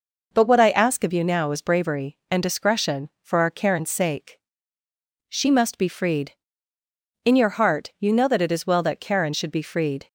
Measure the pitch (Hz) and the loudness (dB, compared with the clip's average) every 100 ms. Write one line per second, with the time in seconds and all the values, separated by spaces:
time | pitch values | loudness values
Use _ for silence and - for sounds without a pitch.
0 | _ _ _ - 220 240 220 - 233 - | _ _ _ 2 4 6 4 4 0 0
1 | 180 175 170 175 147 147 - 175 165 143 | -2 -2 0 0 -2 -4 0 -2 0 -6
2 | 139 _ _ 185 180 - 202 220 - 139 | -8 _ _ -2 -2 -2 0 0 -2 -4
3 | 147 _ _ 170 165 - 202 175 160 - | -8 _ _ 0 0 0 -2 0 -4 -2
4 | 180 143 - - _ _ _ _ _ _ | -2 -2 -10 -20 _ _ _ _ _ _
5 | _ _ _ - 269 269 233 - 180 - | _ _ _ -4 2 2 0 -2 -6 -2
6 | 180 151 143 _ _ _ _ _ _ _ | -4 -2 -6 _ _ _ _ _ _ _
7 | _ _ 233 254 214 202 214 151 - _ | _ _ 2 2 2 2 0 0 -8 _
8 | 202 220 269 226 170 170 - 175 165 - | 0 2 2 0 0 -2 0 0 0 -6
9 | - 196 156 151 165 160 151 170 151 139 | -4 -2 -2 -4 -6 -6 -6 -4 -4 -4
10 | - | -10